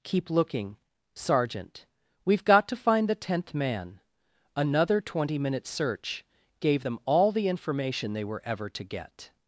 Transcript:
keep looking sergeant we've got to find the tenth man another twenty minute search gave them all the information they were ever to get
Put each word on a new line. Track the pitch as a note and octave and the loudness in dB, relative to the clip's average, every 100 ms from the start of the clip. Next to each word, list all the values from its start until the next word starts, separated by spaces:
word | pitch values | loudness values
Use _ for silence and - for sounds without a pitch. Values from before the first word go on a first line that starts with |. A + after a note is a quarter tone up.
keep | - F#3 - | -2 -2 2
looking | E3 D#3+ B2 G2+ G#2 _ _ _ | 0 2 -2 -6 -12 _ _ _
sergeant | - - C#3 A#2+ G#2+ F2+ - _ _ _ _ | -8 2 2 2 -4 -10 -14 _ _ _ _
we've | - G3+ | 0 2
got | - G3+ - | 6 6 6
to | |
find | A#3+ - A3 G#3+ | -2 2 2 2
the | |
tenth | G#3+ - F3 - | -2 -2 -4 -2
man | D3 C3+ G#2+ F2+ F#2+ _ _ _ _ _ | -4 -2 -4 -6 -14 _ _ _ _ _
another | - D3 D3 E3+ G#3 | -2 2 2 4 2
twenty | - E3 D3 D3+ | 0 -4 -2 -2
minute | C#3 C3 - | -2 -2 -6
search | - C#3+ G2+ - - _ _ _ _ | -4 -4 -4 -8 -10 _ _ _ _
gave | D#3 C#3+ | 0 2
them | B2+ A#2 | -2 -6
all | - D#3 G#3 | 0 4 4
the | G#3+ G3 | 2 -2
information | F#3 - C#3 C3+ C3 G#2+ | -2 -4 -2 -2 -4 -4
they | G#2+ | -4
were | G#2 G#2+ | -4 -6
ever | A#2 G#2 G#2 | -6 -6 -6
to | - | -10
get | G2 F#2+ D#2+ - - _ | -10 -10 -10 -18 -20 _